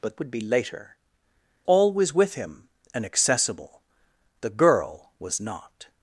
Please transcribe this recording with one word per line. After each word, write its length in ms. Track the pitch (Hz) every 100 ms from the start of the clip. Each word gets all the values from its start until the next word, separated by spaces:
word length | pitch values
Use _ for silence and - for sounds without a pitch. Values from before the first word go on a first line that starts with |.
But 160 | 110 -
would 140 | 143
be 80 | 120
later. 540 | 107 123 - - 104 _ _ _ _ _ _ _ -
Always 460 | 185 202 196 180
with 220 | 165 196
him 280 | 147 87 76 _ _ _
and 120 | 123
accessible; 760 | 107 - - 123 - 101 71 _ _ _ _ _ _ _
the 80 | 117
girl 640 | 104 170 113 69 - _ _
was 220 | 92 -
not. 460 | 104 87 - _ - _